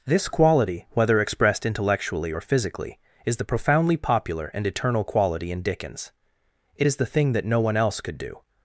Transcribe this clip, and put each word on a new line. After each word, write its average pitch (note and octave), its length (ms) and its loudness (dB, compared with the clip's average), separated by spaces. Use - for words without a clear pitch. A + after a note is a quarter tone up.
This E3 220 2
quality, C3 640 2
whether A2 300 4
expressed G#2 420 2
intellectually G2 720 -2
or D#2 100 -6
physically, - 600 -2
is A#2+ 120 0
the - 80 -6
profoundly D#3+ 520 2
popular E2+ 580 -2
and G#2 100 -4
eternal A2 380 -2
quality F2 480 0
in F2+ 100 -4
Dickens; - 520 -8
it C#3+ 100 0
is C#3+ 140 0
the B2 80 0
thing D3 260 0
that A2 140 0
no A#2 160 2
one G#2+ 160 0
else A2 240 0
could D2+ 160 -10
do. C2 240 -12